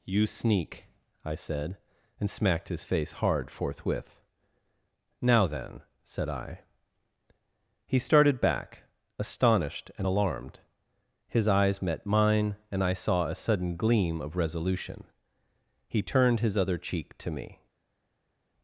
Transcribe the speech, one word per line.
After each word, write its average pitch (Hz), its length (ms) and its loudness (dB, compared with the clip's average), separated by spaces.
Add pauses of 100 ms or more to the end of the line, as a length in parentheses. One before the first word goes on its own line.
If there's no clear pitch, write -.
"You 104 220 2
sneak!" - 580 -2 (380)
I 78 120 -4
said, 78 420 -6 (420)
and 101 100 -2
smacked 90 400 0
his 82 140 -6
face 78 300 -2
hard 78 380 -2
forthwith. 73 720 -6 (1000)
"Now 120 260 4
then," 60 340 -6 (220)
said 78 260 -6
I. 64 320 -8 (1200)
He 131 140 0
started 147 420 4
back, 67 420 -2 (360)
astonished 107 800 2
and 95 100 -2
alarmed. 90 560 -2 (680)
His 107 220 2
eyes 98 340 4
met 85 240 -2
mine, 107 500 2 (140)
and 95 120 0
I 92 100 0
saw 90 340 0
a 80 80 -4
sudden 90 420 -2
gleam 92 440 2
of 76 160 -6
resolution. 85 680 -2 (840)
He 107 140 0
turned 123 380 2
his 107 160 0
other 92 200 0
cheek - 420 -6
to - 120 -6
me. 60 300 -10 (1040)